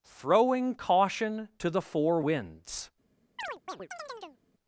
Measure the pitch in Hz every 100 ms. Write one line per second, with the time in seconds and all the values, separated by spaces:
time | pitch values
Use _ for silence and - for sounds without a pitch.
0 | _ - 131 196 254 254 254 247 - 185
1 | 196 - 220 214 214 _ 175 139 - 160
2 | 156 170 147 151 90 80 - - - _
3 | _ _ _ - 784 466 - - 392 698
4 | 587 480 349 _ _ _